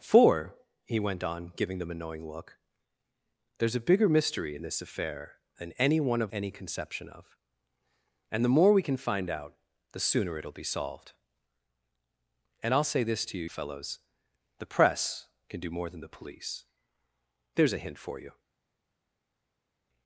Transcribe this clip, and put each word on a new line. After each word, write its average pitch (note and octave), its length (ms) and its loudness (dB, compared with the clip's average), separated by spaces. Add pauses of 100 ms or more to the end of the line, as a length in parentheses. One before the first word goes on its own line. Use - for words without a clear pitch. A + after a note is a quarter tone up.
For," G2 540 6 (280)
he A#2 160 -2
went G2 240 -2
on, F2 320 -6
giving F#2+ 220 -2
them E2+ 140 -6
a E2+ 40 -6
knowing E2 320 -8
look, D#2 300 -12 (1000)
"there's A2+ 160 0
a A#2 120 -2
bigger F#3+ 220 6
mystery G2+ 460 2
in D2+ 80 -8
this - 180 -6
affair D2+ 580 -8 (180)
than E2+ 160 -10
any D3 260 2
one A#2+ 240 2
of G2+ 100 -6
any G2+ 180 -4
conception - 580 -8
of, D#2+ 300 -18 (920)
and A2+ 120 0
the B2 140 4
more G3 160 8
we G3 80 6
can C3+ 160 -2
find G2 320 -2
out D2 260 -6 (360)
the - 80 -10
sooner F2+ 400 0
it'll D#2 120 -8
be - 260 -8
solved. C#2 360 -8 (1500)
And A#2 100 2
I'll D3 180 2
say C3 120 2
this A2 240 0
to - 100 -8
you E2+ 80 -4
fellows: D2 540 -8 (580)
the - 80 -8
press - 640 0 (180)
can F#2+ 120 -8
do E2+ 100 -4
more E2+ 200 -2
than F2 100 -12
the D#2 100 -12
police. - 560 -12 (880)
There's C#3 200 4
a F2 100 -6
hint D#2 160 -8
for C#2 180 -8
you!" C#2 160 -14 (1700)